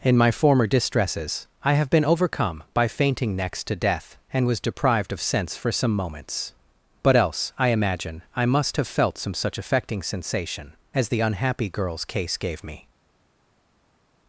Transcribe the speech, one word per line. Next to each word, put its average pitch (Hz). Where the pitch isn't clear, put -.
In 127
my 120
former 135
distresses, 101
I 143
have 147
been 156
overcome 143
by 120
fainting 127
next 92
to 110
death, 90
and 131
was 120
deprived 113
of 95
sense 92
for 117
some 117
moments 82
But 131
else, 90
I 127
imagine, 92
I 123
must 131
have 127
felt 113
some 98
such -
affecting 107
sensation, 85
as 131
the 110
unhappy 113
girl's 87
case -
gave 82
me. 78